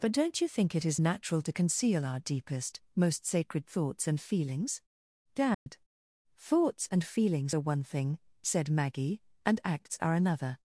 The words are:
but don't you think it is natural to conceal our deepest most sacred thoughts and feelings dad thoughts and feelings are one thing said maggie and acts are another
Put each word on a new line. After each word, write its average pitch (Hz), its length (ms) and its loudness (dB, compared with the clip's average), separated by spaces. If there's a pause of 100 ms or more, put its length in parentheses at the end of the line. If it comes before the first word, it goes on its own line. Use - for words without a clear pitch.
but 220 120 2
don't 311 280 0
you 339 60 2
think 196 280 0
it 165 120 0
is 160 160 2
natural 165 420 0
to 156 100 -4
conceal 175 540 0
our 131 140 -4
deepest 131 600 -6 (140)
most 175 300 2
sacred 160 400 -2
thoughts - 400 -2
and 151 160 0
feelings 160 580 -2 (540)
dad - 440 -2 (600)
thoughts - 540 2
and 180 120 2
feelings 165 520 0
are 156 80 2
one 147 200 0
thing 139 380 -2 (240)
said 156 260 0
maggie 147 520 0 (240)
and 220 180 2
acts - 380 -4
are 165 120 2
another 165 440 0 (160)